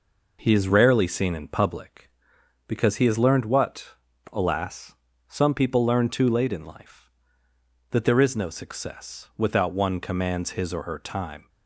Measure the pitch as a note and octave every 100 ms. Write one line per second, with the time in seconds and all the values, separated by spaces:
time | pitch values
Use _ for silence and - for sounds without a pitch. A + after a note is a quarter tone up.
0 | _ _ _ _ A2+ G#2+ F#2+ G2+ B2 B2
1 | F2+ - F#2+ E2 D2+ - G2 D#2+ - -
2 | _ _ _ _ _ _ _ G#2+ G#2+ -
3 | B2 A2 B2 C3+ G#2+ C3+ A2 - - _
4 | _ _ - A2 F2+ D#2 F2+ - - _
5 | _ _ _ - D3 C#3 C3 B2+ A#2 B2
6 | A#2+ - C3 A#2 B2+ F#2 D#2 - - -
7 | _ _ _ _ _ _ _ _ _ A#2+
8 | A2+ A#2+ C3+ A2+ F2+ - - - - -
9 | - - - - G#2+ G#2 F2+ F#2 F#2+ F#2
10 | - F#2 F2+ F2 F2 - F2+ E2+ E2+ D2+
11 | - G2 E2+ D2 _ _